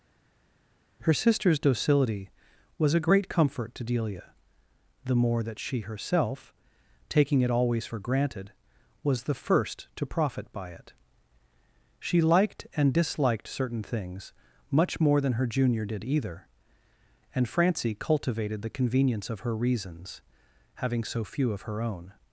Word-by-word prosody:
Her 160 - +6
sister's 200 -8 +4
docility 130 -7 +2 0.5
was 150 -1 +3
a 170 - +5
great 185 +4 +4
comfort 140 - 0
to - - -8
Delia, 115 -5 -3 0.8
the 130 -1 0
more 120 -1 +3
that 110 -1 -6
she 125 - -3
herself, 115 - -2 0.6
taking 145 -2 +4
it 125 - +2
always 120 -1 +1
for 115 -3 -7
granted, 120 -4 -2 0.5
was 130 -4 +1
the 145 +2 -1
first - - 0
to - - -3
profit - - -3
by 90 -2 -9
it. 85 - -17 1.1
She 175 - +2
liked 170 +6 +3
and 145 -3 +4
disliked 140 -9 +1
certain 120 -4 -3
things 95 -4 -7 0.4
much 165 +6 +3
more 145 -2 +5
than 135 -3 0
her 130 +2 0
junior 120 -2 +2
did 105 -1 -6
either; 110 - -3 0.8
and 125 -3 +1
Francie 170 -11 +1
cultivated 110 -6 -1
the 115 - -7
convenience 125 -3 +1
of 110 -2 -5
her 115 -1 -2
reasons, 100 -7 -3 0.5
having 120 -2 -2
so 115 +3 -3
few 115 +4 -1
of 100 - -7
her 110 0 -5
own. 95 -5 -5
120 Hz, 140 wpm, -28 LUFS, 110-145 Hz, 1.1 s, Her